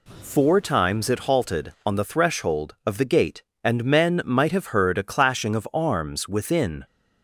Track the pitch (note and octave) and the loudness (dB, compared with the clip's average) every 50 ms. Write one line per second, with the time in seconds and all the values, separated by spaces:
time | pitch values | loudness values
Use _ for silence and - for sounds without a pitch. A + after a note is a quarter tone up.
0 | _ - - - - - - D3+ C3+ C#3+ F3 G3+ - - D3+ A2+ F2+ F2+ G2+ A2 | _ -20 -20 -18 -16 -2 0 2 4 4 4 2 2 0 0 2 2 2 0 -2
1 | G#2+ - B2 - - - C3+ C3 A#2 - F#2+ D#2 C2+ C#2+ - _ _ G#2 G2+ G2+ | 0 -2 -2 -2 0 2 2 2 2 0 -4 -4 -4 -6 -16 _ _ -2 -2 -2
2 | G2+ - - D#3 E3+ E3+ - - - F#2 D#2 D2+ D#2 D#2 - _ _ A2+ G2+ G2 | -4 -2 0 0 0 0 0 -2 -2 -2 -2 -2 -4 -8 -12 _ _ -4 -2 -2
3 | C3+ B2 - D#3 G2 D2+ - - _ _ _ _ - A#2 A#2 A#2+ A2+ C3 C#3+ D#3 | 0 2 4 2 2 2 -2 -12 _ _ _ _ -2 0 0 0 0 2 4 4
4 | E3 E3+ F3 F3 - - B2 B2+ C#3+ D#3+ F3 G3 - - - G#2 F#2 F#2 F2 F#2+ | 4 2 0 -2 -2 0 2 2 2 2 0 -2 -4 0 2 2 2 4 2 0
5 | G2 - - - C#3 C3 B2+ - - G#2+ G#2+ A2+ G2+ - - D#3+ E3 D#3+ A2+ E2+ | -4 -4 0 2 2 2 2 0 -4 -2 -2 -2 -4 -4 -4 -2 0 0 0 -2
6 | D#2 D2 C#2+ D#2 - - F#2+ G#2 - - E3+ E3+ C3+ E2+ D#2 C#2+ C#2 _ _ _ | -2 -4 -6 -8 -8 -4 -4 -4 -2 0 0 0 0 -2 -4 -8 -12 _ _ _
7 | _ _ _ _ | _ _ _ _